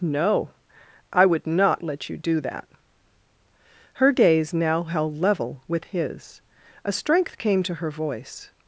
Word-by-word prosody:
"No. 165 Hz, +5 st, 0 dB, 0.6 s
I 185 Hz, +1 st, +7 dB
would 165 Hz, -3 st, 0 dB
not 175 Hz, +2 st, +2 dB
let 150 Hz, -3 st, -6 dB
you -, -, -7 dB
do 165 Hz, 0 st, -1 dB
that." -, -, -7 dB, 1.3 s
Her 270 Hz, +2 st, +5 dB
gaze 160 Hz, -8 st, +4 dB
now 165 Hz, 0 st, +1 dB
held 155 Hz, -2 st, -3 dB
level 180 Hz, -8 st, -1 dB
with 165 Hz, 0 st, -2 dB
his. 170 Hz, -6 st, -6 dB, 0.4 s
A 200 Hz, -, -2 dB
strength 325 Hz, -, +1 dB
came 195 Hz, -4 st, +1 dB
to 175 Hz, -2 st, -5 dB
her 160 Hz, -, -2 dB
voice. 145 Hz, -5 st, -8 dB
165 Hz, 145 wpm, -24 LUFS, 155-190 Hz, 1.3 s, I